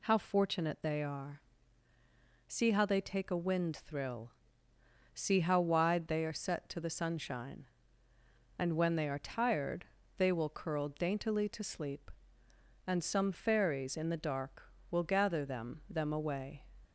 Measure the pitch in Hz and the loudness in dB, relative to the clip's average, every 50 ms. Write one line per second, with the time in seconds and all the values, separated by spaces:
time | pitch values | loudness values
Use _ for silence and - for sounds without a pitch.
0 | - - 220 214 - - - 202 196 190 - - 165 151 - _ - 156 151 147 | 4 4 2 2 2 2 2 2 2 2 0 -2 0 -2 -2 _ -2 0 0 0
1 | 147 143 143 139 139 143 143 143 _ - - _ _ _ _ _ _ _ _ _ | 0 -2 -4 -6 -8 -10 -12 -14 _ -20 -20 _ _ _ _ _ _ _ _ _
2 | - _ _ _ - _ _ _ _ _ - - 233 226 208 202 208 190 202 196 | -20 _ _ _ -20 _ _ _ _ _ -2 2 2 4 6 4 4 4 4 0
3 | 196 - - 196 190 - 185 175 170 190 185 180 175 165 156 - - - 151 143 | 2 0 -4 -4 -2 0 -2 -2 0 0 2 2 2 0 -2 -4 -10 -6 -4 -4
4 | 135 131 123 113 113 120 _ _ _ _ _ _ _ _ _ _ _ - _ - | -2 -2 -4 -6 -10 -12 _ _ _ _ _ _ _ _ _ _ _ -20 _ -20
5 | - - _ - - - 196 190 165 170 185 180 175 165 165 160 165 165 175 175 | -20 -18 _ -8 0 2 4 4 4 4 4 4 4 4 4 4 4 4 2 2
6 | 165 - 156 160 160 160 156 - - - 175 - - - - 170 156 165 - - | 0 0 -2 0 0 -2 -4 -4 -2 -2 -4 -4 -4 -8 -8 -6 -6 -6 -4 -4
7 | 175 165 170 156 - - 139 123 120 135 - - 135 - _ _ _ _ _ _ | -2 -2 -2 -4 -4 -6 -6 -6 -6 -10 -12 -14 -16 -20 _ _ _ _ _ _
8 | _ _ _ - - - - - - _ - - 180 170 160 156 170 170 170 165 | _ _ _ -20 -20 -20 -20 -20 -20 _ -4 0 0 2 4 4 4 4 4 2
9 | 151 147 139 143 - - - - 233 247 208 151 139 135 131 180 - - - - | 0 0 -2 -4 -6 -8 -2 0 2 2 2 2 0 -2 -4 -6 -8 -14 -20 -20
10 | _ _ _ - 185 185 180 165 156 147 - - - 170 151 147 143 147 143 - | _ _ _ 2 2 4 4 2 0 -2 -4 -6 -4 -2 -2 0 -2 -2 -2 -2
11 | 175 175 208 208 - 226 214 208 208 208 - - 208 - - - 156 143 139 143 | 0 0 0 0 -2 0 0 0 0 -2 -4 -6 -8 -8 -6 -6 -6 -6 -6 -8
12 | - - - - - - - - - - - - - - - - - - 185 175 | -10 -16 -16 -16 -18 -20 -20 -20 -20 -20 -20 -20 -20 -20 -20 -12 -4 0 0 0
13 | 165 - - 196 196 196 180 - - 226 220 214 202 170 143 135 135 135 - 160 | 0 0 0 2 2 2 -2 -2 0 2 4 4 4 2 2 0 -2 -4 -4 -4
14 | 156 165 170 156 - 156 135 135 131 139 - - - - - - - - - 175 | -2 -2 -2 -2 -2 -2 -2 -2 -4 -6 -10 -18 -20 -20 -20 -20 -10 -2 -2 0
15 | 170 - 190 196 202 202 170 156 143 135 131 117 113 120 - 156 - - 165 160 | 0 2 2 2 4 2 2 0 0 -2 -4 -4 -4 -6 -8 -10 -12 -6 -4 -2
16 | 156 151 151 156 151 156 139 135 131 139 143 143 - - - - - - | 0 0 0 0 0 -2 -2 -4 -6 -8 -12 -14 -16 -20 -20 -20 -20 -20